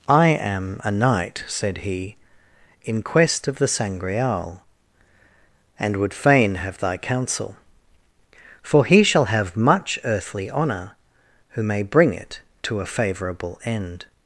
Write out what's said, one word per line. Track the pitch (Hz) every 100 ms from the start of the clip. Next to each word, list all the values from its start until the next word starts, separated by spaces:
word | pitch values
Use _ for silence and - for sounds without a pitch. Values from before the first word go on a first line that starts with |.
| -
"I | 147 165
am | 151 101 95 95 98
a | 110
knight," | 101 127 104 95 - -
said | - 104 90
he, | 98 92 95 _ _ _ _ _ _ _
"in | - 110
quest | - 160 165 - -
of | 131
the | 135
Sangreal, | - 107 92 92 104 127 95 85 87 _ _ _ _ _ _ _ _ _ _ _ _
and | 104 98
would | 101
fain | - 143 139 104
have | 90 95 -
thy | 95 90
counsel, | - 127 127 - 101 101 _ _ _ _ _ _ _ _ - -
for | - 151
he | - 196
shall | 202 165
have | 117 110 92
much | 107 120 185 - -
earthly | 131 104 - 101 95
honour | 135 156 95 95 _ _ _ _ _ _
who | -
may | 107 104
bring | 101 151 165
it | 85 - - _ _
to | - 107
a |
favourable | 90 - 104 92 92 87 90 87
end." | - 110 90 87 - _